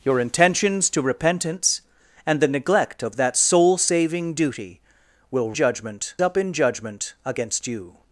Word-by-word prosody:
Your 135 -2 +1
intentions 180 - +3
to 155 - 0
repentance, 165 +5 0 0.4
and 155 -1 +1
the 155 - +4
neglect 145 +4 -1
of 115 -1 -6
that 125 -1 0
soul 180 +5 +5
saving 170 -1 +1
duty, 120 - -4 0.5
will 120 -4 -2
judgment 110 -3 -3
up 180 +1 0
in 190 -2 -2
judgment 110 -8 -3
against - - -4
you. 95 -7 -10
155 Hz, 140 wpm, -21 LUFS, 120-175 Hz, 0.5 s, soul